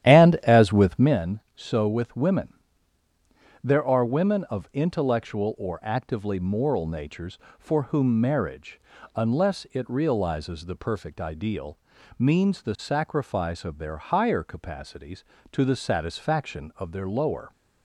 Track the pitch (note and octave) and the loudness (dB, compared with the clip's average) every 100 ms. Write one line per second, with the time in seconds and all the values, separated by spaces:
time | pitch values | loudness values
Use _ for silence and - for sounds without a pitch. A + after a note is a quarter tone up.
0 | A#2+ D3+ E3+ E3 - A#2 G#2+ G2+ F#2+ - | 10 10 10 6 6 8 8 6 4 6
1 | C3+ A#2+ E2+ G#2+ _ - - A#2 G#2+ A2+ | 2 2 -2 -8 _ -20 -4 0 0 -2
2 | A#2+ A#2 D#3 F3 - _ _ _ _ _ | -4 -2 0 0 -4 _ _ _ _ _
3 | _ _ _ _ _ _ B2 C#3+ C3 C3 | _ _ _ _ _ _ 0 2 4 2
4 | A#2+ C#3 G3 G#3 - G#2 - C#3 E3+ E3+ | 2 0 0 0 -2 -8 -6 -4 -2 -2
5 | C#3 A#2 - G#2+ G#2 - F#2+ E2+ G#2+ A#2+ | 0 -2 -2 -4 -4 -4 -8 -8 -6 -6
6 | - A2 G#2 F#2+ F2+ G#2 C#3+ A#2 D#2+ D#2+ | -4 -6 -4 -4 -2 -2 -2 -2 -4 -8
7 | D2 - F2 - - - - D#3 - D3+ | -10 -12 -14 -14 -20 -20 -4 -2 0 0
8 | C3 A2+ B2 D3 F2+ C2 - - _ - | 2 2 2 0 -4 -8 -20 -20 _ -20
9 | - - A2+ C3 G3 F#3 - C3 B2 B2+ | -12 -4 -2 0 0 -2 -8 -8 -6 -2
10 | D#3+ A2+ F2 D#2 D#2+ D#2+ E2+ E2+ - G#2+ | -2 0 -2 -4 -8 -12 -10 -10 -6 -6
11 | D#2+ C#2 D#2+ D#2 A2 F#2 C#2 - _ _ | -8 -10 -10 -6 -6 -6 -10 -16 _ _
12 | - - B2+ E3+ G3 F#3 - - - D3 | -20 -2 2 2 2 -2 -6 -8 -4 -4
13 | D#3 D3+ - G2+ E2+ E2+ F2 D2 D#2 D#2 | -2 -6 -4 -4 -4 -6 -10 -10 -10 -10
14 | - F3+ A#3 A#2 - D#2 - C#2+ - F2 | -2 0 0 -2 -6 -14 -12 -12 -14 -18
15 | E2 F#2 _ _ _ - C3 B2+ - F#2 | -16 -18 _ _ _ -2 0 -2 -2 -2
16 | E2 - - D#3 - - D2+ - F2+ F#2+ | -2 -6 -4 -4 -4 -14 -14 -12 -10 -8
17 | F#2+ A2+ D3+ D#2+ - _ _ _ | -6 -4 -4 -4 -10 _ _ _